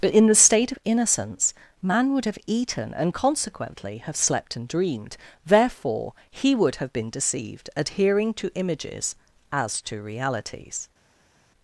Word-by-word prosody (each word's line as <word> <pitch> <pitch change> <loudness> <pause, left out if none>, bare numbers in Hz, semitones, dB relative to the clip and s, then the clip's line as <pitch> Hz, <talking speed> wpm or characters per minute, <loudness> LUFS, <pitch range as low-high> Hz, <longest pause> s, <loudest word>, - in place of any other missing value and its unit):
But 195 - +1
in 215 +1 +8
the 215 -1 +6
state 225 +3 +9
of 270 - -8
innocence 230 0 +2 0.3
man 240 +9 +2
would 260 -3 -1
have 210 -2 -4
eaten 235 +4 -3
and 170 +2 -1
consequently 215 - -3
have 150 +5 -11
slept - - +1
and 120 0 -9
dreamed. 150 - -4 0.3
Therefore 215 +8 +2 0.2
he 275 0 +1
would 195 - +1
have 135 -2 -8
been 115 -2 -6
deceived, 115 -4 -4
adhering 200 +8 +1
to 195 -3 -6
images 185 -4 -5 0.4
as - - -2
to 110 - -9
realities. 115 +2 -7
190 Hz, 145 wpm, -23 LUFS, -, 0.4 s, state